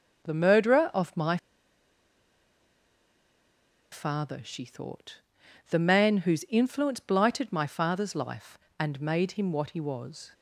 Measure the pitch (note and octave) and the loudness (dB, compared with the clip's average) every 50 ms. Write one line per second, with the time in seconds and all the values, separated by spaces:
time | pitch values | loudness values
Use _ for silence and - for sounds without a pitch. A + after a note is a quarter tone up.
0 | _ _ _ _ _ E3 D#3 D#3+ E3+ F#3 G3+ A3 G3+ A3+ B3+ D4 E4 - - F#3+ | _ _ _ _ _ -6 -2 2 6 6 6 6 6 6 4 4 4 2 0 -2
1 | F3 - _ F3+ D3+ D#3+ F3 F3 _ _ _ _ _ _ _ _ _ _ _ _ | -2 -2 _ -2 0 0 0 -2 _ _ _ _ _ _ _ _ _ _ _ _
2 | _ _ _ _ _ _ _ _ _ _ _ _ _ _ _ _ _ _ _ _ | _ _ _ _ _ _ _ _ _ _ _ _ _ _ _ _ _ _ _ _
3 | _ _ _ _ _ _ _ _ _ _ _ _ _ _ _ _ _ _ - - | _ _ _ _ _ _ _ _ _ _ _ _ _ _ _ _ _ _ -18 -6
4 | - D#3 D3 D3 D3+ C3+ C3+ C3 A#2 - - - B2+ - - - C3+ - - _ | -4 -4 -2 -2 -4 -6 -8 -12 -12 -12 -12 -12 -12 -12 -12 -12 -10 -10 -10 _
5 | _ - - - _ _ _ _ _ - - - _ _ - E3 E3+ F3 F#3 G3+ | _ -20 -20 -20 _ _ _ _ _ -20 -20 -20 _ _ 0 2 4 4 4 6
6 | G#3 G#3+ G#3+ G3 E3 F#3 E3 D3+ - _ A3+ A3+ B3+ B3+ - C4+ D4 C#4+ B3+ - | 4 4 2 2 2 0 0 0 -2 _ 2 2 2 2 0 -2 -2 -2 -4 -6
7 | _ - G3 F#3+ G3+ A#3+ A#3 - C4+ - G3+ D#3+ D3+ C#3 - - E3 E3 F#3 F3 | _ 0 2 4 4 2 2 -2 -6 -4 -2 -4 -4 -4 -2 -2 -2 -2 0 -2
8 | G#3 F#3+ - D#3 B2+ B2 A#2+ G#2+ - - - - _ _ _ - D#3 D3+ C#3+ C3+ | -4 -4 -4 -6 -6 -6 -8 -12 -14 -20 -20 -20 _ _ _ -4 -4 -4 -4 -4
9 | D3+ D3+ D#3+ E3+ F#3 F#3 - G#3 G3+ F#3 D#3+ D3 D3 - - F3 D3+ D3 C3+ A#2+ | -4 -2 0 0 0 -2 -2 -4 -4 -2 -2 -4 -4 -4 -8 -8 -6 -6 -6 -8
10 | B2 C3 D#3 - - - - _ | -10 -14 -14 -18 -20 -20 -20 _